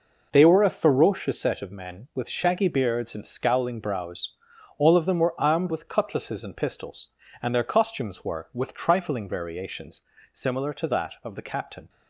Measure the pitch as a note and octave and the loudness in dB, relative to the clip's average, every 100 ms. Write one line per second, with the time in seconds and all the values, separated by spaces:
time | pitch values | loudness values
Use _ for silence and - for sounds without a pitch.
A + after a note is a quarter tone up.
0 | _ _ _ C#3 E3 F#3 G#3 - D#3+ C3 | _ _ _ 8 8 8 4 4 2 6
1 | F3 F#3+ - - B2+ - F#2 G2 F2+ F2+ | 4 2 -4 -2 -2 -2 -8 -10 -12 -12
2 | A#2 - A#2 - F3 F3+ F#3+ C3+ B2+ A#2 | -10 -8 -6 -2 0 2 0 2 0 0
3 | A#2 - - - B2 B2+ B2 A#2 G#2 F#2+ | -4 -8 -8 -2 0 2 0 -4 -4 -4
4 | F2 F2 - _ _ - - _ D3+ F3 | -6 -8 -10 _ _ -20 -20 _ 6 6
5 | D#3+ F3 E3+ - D3+ E3 F3+ D#3+ - - | 4 2 0 2 2 2 0 -4 0 -2
6 | - - - G2+ G2+ - C#3 - D2 - | 0 -4 -4 -6 -8 -4 -4 -4 -10 -12
7 | - _ - - A#2+ A#2+ A#2+ - - - | -14 _ -20 -8 -2 0 2 2 2 -2
8 | A2 F2+ G2 D#2+ - A#2 - - - F#3 | -6 -6 -6 -6 -8 -6 -6 -2 2 2
9 | F#3 B2+ G2 F#2+ E2+ E2+ F#2+ - D2+ - | 0 -4 -4 -6 -4 -6 -8 -10 -8 -8
10 | _ _ _ - C3+ B2+ C#3+ C#3+ D3+ G#2+ | _ _ _ -4 -2 -2 -4 -4 0 0
11 | E2 - A#2 G2+ - C#3 - - D#2+ _ | -2 -8 -10 -10 -6 -8 -8 -16 -18 _